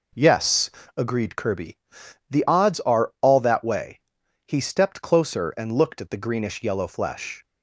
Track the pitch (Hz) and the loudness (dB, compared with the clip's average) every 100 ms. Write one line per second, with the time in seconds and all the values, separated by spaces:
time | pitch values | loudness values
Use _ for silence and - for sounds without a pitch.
0 | _ - 147 107 - - - - - - | _ 4 4 4 0 -2 -4 -10 -12 -6
1 | 123 123 110 - 117 92 80 - _ - | -2 -2 -4 -4 -4 -4 -6 -14 _ -20
2 | - _ _ 139 - 175 208 170 - 113 | -20 _ _ 0 2 4 2 0 0 2
3 | 117 _ 135 135 120 113 113 98 - - | 0 _ 4 4 4 0 0 -2 -4 -14
4 | _ _ _ _ _ 147 - - 196 - | _ _ _ _ _ -4 -2 0 0 -2
5 | - 170 156 104 82 - 110 117 160 - | 2 2 2 -4 -4 -6 -4 0 0 -2
6 | 95 104 110 113 107 - 113 98 90 - | -10 -8 -4 -4 -4 -6 -4 -4 -4 -4
7 | 90 - - - _ _ | -6 -6 -14 -16 _ _